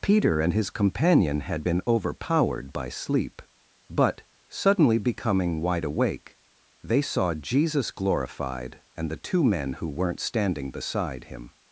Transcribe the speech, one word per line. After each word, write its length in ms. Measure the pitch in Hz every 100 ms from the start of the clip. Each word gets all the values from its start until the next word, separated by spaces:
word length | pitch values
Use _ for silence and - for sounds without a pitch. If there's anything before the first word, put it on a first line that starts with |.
Peter 380 | - 214 139 78
and 140 | 82
his 160 | 87 104
companion 720 | - 101 - 165 160 78 73
had 220 | 76 78
been 200 | 76 87 -
overpowered 840 | 117 87 - - 165 98 58 67
by 160 | 73 64
sleep 520 | - - 143 78 - - _ _ _ _
but, 320 | 85 120 - _ _ _
suddenly 500 | - 196 196 135 113
becoming 640 | 104 110 120 95 87 80
wide 240 | 87 87
awake, 520 | 78 80 123 65 - _ _ _ _ _
they 180 | 82 123
saw 340 | 143 127 90
Jesus 560 | 78 76 131 160 147 -
glorified 880 | - 95 82 65 - 67 64 64 - _ -
and 140 | 80
the 60 | 76
two 280 | - 180
men 300 | 135 87 67
who 140 | 65 82
weren't 320 | 71 90 -
standing 500 | - 113 101 76 67
beside 560 | 69 - 107 82 65 -
him. 260 | 62 60 _ _